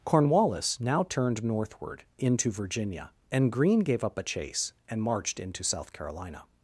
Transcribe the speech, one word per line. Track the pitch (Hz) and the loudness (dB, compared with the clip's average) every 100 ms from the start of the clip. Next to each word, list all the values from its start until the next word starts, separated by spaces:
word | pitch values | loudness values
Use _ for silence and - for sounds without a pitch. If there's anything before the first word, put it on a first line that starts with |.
Cornwallis | - 160 143 175 208 85 - - | 4 4 6 6 4 0 -4 -2
now | 117 156 | 0 0
turned | 185 - 127 110 | 0 0 0 0
northward | 113 110 107 - - - - - | 0 0 -2 -6 -12 -12 -16 -2
into | 127 123 123 | 2 4 2
Virginia | 101 98 113 104 82 73 _ _ | -2 -4 -2 -4 -6 -12 _ _
and | 131 131 | 2 2
Greene | 120 165 226 | 4 4 4
gave | 170 120 | 2 0
up | 107 - | -2 -4
a | |
chase | - 95 76 - - _ - | -6 -6 -6 -6 -6 _ -8
and | 113 | -4
marched | 113 110 90 - | -2 -2 -4 -8
into | 92 - | -10 -6
South | 92 85 76 | -6 -6 -8
Carolina. | - 76 78 90 73 - _ | -12 -10 -10 -12 -14 -18 _